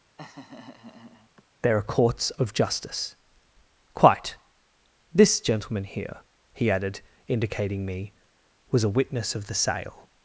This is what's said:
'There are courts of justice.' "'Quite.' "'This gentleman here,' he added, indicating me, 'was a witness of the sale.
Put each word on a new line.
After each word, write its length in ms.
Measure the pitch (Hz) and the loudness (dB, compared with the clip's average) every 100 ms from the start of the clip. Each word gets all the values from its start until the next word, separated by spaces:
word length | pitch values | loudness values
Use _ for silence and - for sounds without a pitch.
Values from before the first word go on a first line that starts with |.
| _ - 262 - - 240 226 - 226 - 233 - _ - _ _ | _ -20 -20 -20 -20 -18 -18 -20 -20 -20 -20 -20 _ -20 _ _
'There 140 | 123 107 | 2 2
are 60 | |
courts 480 | - - 117 - - | 0 2 2 2 -6
of 240 | - 123 | -2 -2
justice.' 640 | - 110 - - - - - _ _ _ _ _ _ _ | 2 0 -2 -8 -8 -10 -12 _ _ _ _ _ _ _
"'Quite.' 460 | - 147 95 - - _ _ _ _ _ _ _ | 6 6 6 -6 -14 _ _ _ _ _ _ _
"'This 280 | 165 202 - | 6 6 6
gentleman 440 | - 110 - 107 | -2 -2 -2 -6
here,' 380 | 98 113 90 - _ _ _ | -6 -10 -10 -12 _ _ _
he 160 | - 113 | -2 0
added, 320 | 95 98 98 - _ - | 2 -2 -6 -16 _ -4
indicating 580 | 123 110 - 101 98 | -2 0 -2 -4 -2
me, 300 | 95 92 101 _ _ _ _ _ _ | -4 -6 -10 _ _ _ _ _ _
'was 140 | 127 | 2
a 40 | 107 | 2
witness 460 | 110 135 127 - | 0 0 -4 -4
of 120 | 110 104 | -8 -6
the 80 | |
sale. 540 | 113 - 98 - - - _ | -4 -2 -4 -8 -16 -20 _